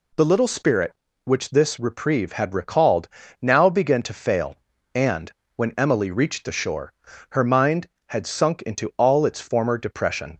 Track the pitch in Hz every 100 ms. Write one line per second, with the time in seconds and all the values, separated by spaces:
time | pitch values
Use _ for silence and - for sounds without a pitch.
0 | _ - 156 196 247 - 160 107 85 _
1 | _ _ - 127 - 131 151 - 117 -
2 | 151 147 92 - 101 95 - 156 156 87
3 | - - - _ 127 135 185 180 151 127
4 | - - - 92 71 - _ _ _ 123
5 | 131 85 80 _ _ - 117 - 143 113
6 | 98 92 151 - - - 101 78 69 _
7 | - - - 139 123 131 139 165 - _
8 | _ 113 - - 156 170 - 107 113 -
9 | 123 143 147 - - 117 117 117 110 -
10 | 90 - 73